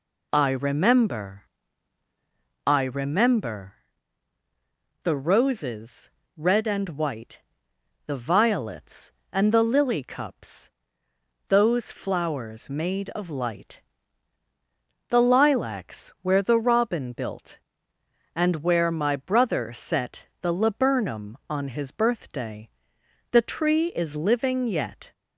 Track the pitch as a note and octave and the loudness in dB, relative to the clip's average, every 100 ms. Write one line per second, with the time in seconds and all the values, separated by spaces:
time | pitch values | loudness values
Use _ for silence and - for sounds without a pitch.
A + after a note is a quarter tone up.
0 | _ _ _ D3 C#3 C3 C#3+ C#3+ F#3+ B3+ | _ _ _ 2 4 2 0 2 4 6
1 | A3 A#2+ G2 G2 _ _ _ _ _ _ | 4 -2 -8 -14 _ _ _ _ _ _
2 | _ _ _ _ _ _ - C#3+ C3 C3+ | _ _ _ _ _ _ 0 2 0 -4
3 | C#3 D#3+ B3 A#3+ B2+ G#2+ F#2+ _ _ _ | -2 2 2 2 -2 -8 -12 _ _ _
4 | _ _ _ _ _ _ _ _ _ _ | _ _ _ _ _ _ _ _ _ _
5 | F3+ C#3+ C#3+ G#3 C4+ A#3+ C3+ A2 A2+ - | -2 -2 2 2 2 -2 -6 -6 -12 -18
6 | - _ _ - D#3+ G#3 G#3+ G3+ F#3 C#3+ | -20 _ _ -4 0 0 0 -4 -6 -4
7 | D3+ A2+ A#2 - _ _ _ _ _ _ | -4 -4 -12 -20 _ _ _ _ _ _
8 | - C#3 A#2+ F3+ A#3 F3+ A2 D#2+ - - | -8 -6 0 2 2 0 -4 -10 -14 -18
9 | - _ _ F#3+ G#3 A3+ A3+ C4+ C4+ F3+ | -18 _ _ 0 4 4 4 2 2 -2
10 | B2+ - G#2+ _ - - - _ _ _ | -4 -10 -10 _ -18 -18 -20 _ _ _
11 | _ _ _ _ _ G3 A3 A#3+ - - | _ _ _ _ _ 4 4 2 -4 -10
12 | - F3+ E3+ C#3+ A2+ A2+ - C#3+ F3 G3 | -4 -2 -2 -4 -6 -12 -8 -4 -2 -4
13 | G3 - F3 C#3 A#2+ F#2+ - - _ _ | -6 -8 -6 -4 -4 -4 -16 -20 _ _
14 | _ _ _ _ _ _ _ _ _ _ | _ _ _ _ _ _ _ _ _ _
15 | _ A#3+ B3 B3+ D4 C4+ A#2+ G2 - - | _ 2 6 6 4 2 -2 -6 -10 -16
16 | - _ F3+ F#3+ G3 A#3 A3+ A#3+ A#3 D#3 | -16 _ 2 2 4 2 4 2 2 -2
17 | B2+ B2 A#2+ G2+ - - _ _ _ _ | -4 -4 -6 -6 -16 -20 _ _ _ _
18 | _ _ _ D#3 F3+ E3 E3 E3+ E3+ D#3+ | _ _ _ 0 0 2 2 2 2 0
19 | D3 C#3+ - G#3+ B3 D3 A2+ A#2+ - D3+ | -2 -2 0 2 2 0 -4 -10 -4 -4
20 | B2+ - _ _ F3 F3 A3 G#3 C4+ C4+ | -4 -10 _ _ -4 0 0 2 2 2
21 | F#3+ A2 G#2 B2 _ D3 C#3 B2 C3+ - | -2 -4 -8 -14 _ -6 -4 -6 -8 0
22 | A3+ A#3+ - C#3+ A2+ G#2+ A2 _ _ _ | 0 0 -8 -6 -6 -8 -16 _ _ _
23 | _ _ _ A#3+ - - D4+ D#4 E4+ - | _ _ _ 2 2 -2 0 2 0 -2
24 | D#3+ D3 E3+ A#3 C4 B3+ B3 F3 A2+ - | -4 -2 0 2 0 -2 -2 -2 -4 -8
25 | - _ _ | -20 _ _